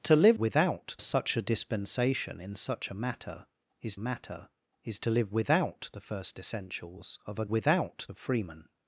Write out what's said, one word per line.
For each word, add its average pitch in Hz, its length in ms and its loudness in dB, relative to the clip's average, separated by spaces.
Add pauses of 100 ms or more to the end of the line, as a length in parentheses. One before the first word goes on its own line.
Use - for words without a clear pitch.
To 160 120 8
live 202 240 8
without 143 640 2
such - 380 0
a 117 40 2
dispensation 107 1000 -2
in 98 160 -6
such - 340 -4
a 98 40 -8
matter 101 520 -6 (340)
is 110 160 -4
matter 101 520 -8 (340)
is 110 160 -6
to 117 120 0
live 113 200 2
without 113 640 0
the 101 80 -12
first - 380 -6
essentials 92 880 -6
of 107 120 -6
a 110 100 -2
without 123 600 2
of - 100 -14
freemen. 90 520 -4 (180)